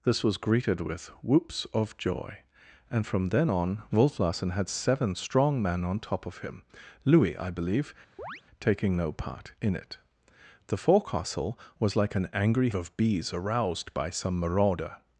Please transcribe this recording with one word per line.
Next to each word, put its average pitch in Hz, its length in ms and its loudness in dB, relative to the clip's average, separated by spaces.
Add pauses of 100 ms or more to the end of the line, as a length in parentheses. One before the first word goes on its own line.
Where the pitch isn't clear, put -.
This - 200 2
was 104 140 2
greeted 107 440 0
with 85 260 -6 (140)
whoops - 440 0 (100)
of 110 200 0
joy, - 440 -4 (500)
and 113 160 0
from 92 220 0
then 120 240 2
on 92 420 0
Wolf 120 300 4
Larsen 90 300 0
had 92 180 -2
seven 127 440 0
strong 135 480 0
men 90 220 0
on 92 160 -2
top - 260 -4
of 87 120 -10
him, - 260 -12 (400)
Louis, 139 340 6
I 92 140 -4
believe, 90 420 -2 (680)
taking 98 360 2
no 82 160 0
part - 500 -10
in 98 140 2
it. - 220 -12 (680)
The 101 120 -2
forecastle 117 840 0 (180)
was 104 180 0
like 104 200 0
an 92 180 0
angry 113 400 2
of 87 240 -6
bees 107 340 0
aroused 101 600 -2
by 73 160 -2
some 92 280 -2
marauder. 87 600 2 (220)